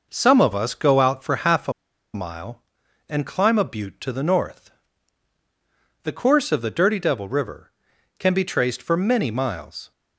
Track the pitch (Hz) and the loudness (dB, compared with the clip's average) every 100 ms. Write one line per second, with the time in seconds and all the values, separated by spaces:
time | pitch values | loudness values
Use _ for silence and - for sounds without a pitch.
0 | _ - 233 269 135 98 113 - 147 135 | _ 0 4 6 6 2 -4 0 4 4
1 | 131 131 - 135 170 170 - - _ _ | 4 0 -4 -2 0 0 -2 -10 _ _
2 | _ 104 87 82 95 - _ _ _ _ | _ -8 -8 -8 -12 -14 _ _ _ _
3 | _ 147 143 - 202 226 147 107 98 _ | _ -6 -4 0 2 2 -2 -4 -8 _
4 | - 123 151 185 90 - _ _ _ _ | -6 -4 0 0 -2 -10 _ _ _ _
5 | _ _ _ _ _ _ _ _ _ _ | _ _ _ _ _ _ _ _ _ _
6 | 156 147 254 285 - 143 113 107 196 202 | -10 -2 2 2 2 -2 -2 0 0 0
7 | 170 117 98 135 104 73 _ _ _ _ | -2 -2 -2 -4 -4 -10 _ _ _ _
8 | _ _ 185 185 185 - 123 - - 170 | _ _ 0 0 -2 0 -2 -4 -2 0
9 | 202 240 139 110 131 85 76 - - _ | 0 0 0 -2 -4 -4 -10 -18 -20 _
10 | _ | _